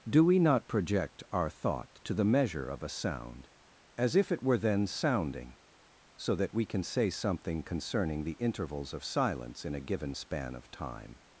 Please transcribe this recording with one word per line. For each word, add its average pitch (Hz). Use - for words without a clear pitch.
Do 151
we 180
not 151
project 92
our 85
thought -
to -
the 98
measure 101
of 65
a 76
sound, 62
as 120
if 190
it 180
were 127
then 101
sounding, 71
so -
that 92
we 113
can 98
say 104
something 85
concerning 80
the 80
intervals 76
of 73
silence 73
in 73
a 69
given 71
span 65
of 62
time? 57